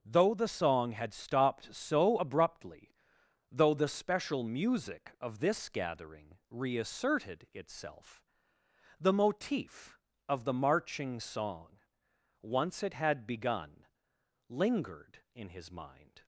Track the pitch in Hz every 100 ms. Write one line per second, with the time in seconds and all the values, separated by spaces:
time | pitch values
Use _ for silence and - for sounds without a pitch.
0 | 107 170 190 208 226 - 151 131 120 110
1 | 113 - - 135 135 - - - - 151
2 | 185 233 139 139 165 - 92 78 - _
3 | _ _ _ _ _ 123 156 151 147 -
4 | - 180 - 135 113 123 214 240 104 82
5 | - _ 120 107 160 220 - - 87 82
6 | 80 78 76 87 _ 117 131 120 110 -
7 | 254 302 101 85 - 98 90 - 76 -
8 | - - _ _ _ _ _ _ _ _
9 | 175 196 208 202 - - - - - -
10 | _ _ - 139 123 127 139 165 - -
11 | 135 120 - 113 104 85 82 _ _ _
12 | _ _ _ _ 110 127 170 - 202 -
13 | 156 143 110 117 123 107 76 - _ _
14 | _ _ _ _ _ 123 208 233 104 78
15 | 76 - _ 123 98 90 80 87 76 67
16 | 71 -